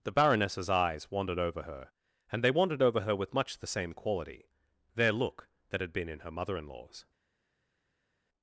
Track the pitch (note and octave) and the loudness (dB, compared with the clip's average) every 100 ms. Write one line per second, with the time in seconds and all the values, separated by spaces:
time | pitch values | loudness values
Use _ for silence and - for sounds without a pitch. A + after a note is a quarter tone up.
0 | - G#2 D3 A2+ G2+ - F2+ F#2 F2 D#2+ | 0 4 6 6 2 -2 2 4 4 0
1 | - G2 F#2 F2 E2+ E2 E2 C#2 C2 _ | -4 -4 -2 0 -2 -2 -10 -12 -14 _
2 | _ _ _ A2+ B2 C#3+ F#3 C#3+ B2+ A2 | _ _ _ 0 2 4 2 4 4 4
3 | G2+ G2+ G2 C3 C3+ - - - F2 E2 | 0 0 0 -2 -2 -6 -8 -6 -6 -6
4 | A2 F#2+ D2 B1+ _ _ _ _ _ - | -4 -4 -6 -14 _ _ _ _ _ 2
5 | A#2 G#2+ A#2+ - - _ _ F#2+ F#2 F#2 | 2 2 -2 -4 -20 _ _ -6 -4 -4
6 | E2 D#2 E2+ E2 F2 F#2 D2 B1 B1+ - | -6 -8 -8 -6 -4 -4 -6 -14 -14 -20
7 | _ _ _ _ _ _ _ _ _ _ | _ _ _ _ _ _ _ _ _ _
8 | _ _ _ _ | _ _ _ _